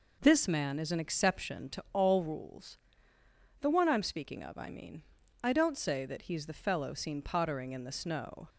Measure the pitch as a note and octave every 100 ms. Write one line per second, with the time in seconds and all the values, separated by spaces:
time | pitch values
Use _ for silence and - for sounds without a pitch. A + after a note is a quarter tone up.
0 | _ _ C#4+ D#4 - D#3 C#3+ C#3 D#3 E3+
1 | D#3+ - F#3+ - - - C3+ - - G3+
2 | F#3+ F#3+ D#3+ D#3 - - - - _ _
3 | _ _ _ _ - - C#4+ E4+ E4+ A#3+
4 | - - - - C#2+ - - - - D#3+
5 | - - _ _ B3 B3+ E4 C4+ - C3+
6 | C3+ C3+ - E3 D3+ D#3 - F3 C3 C3+
7 | D#3 D3 - F3 E3 C#3 B2+ C3 B2 -
8 | E3+ D#3 G#2+ - -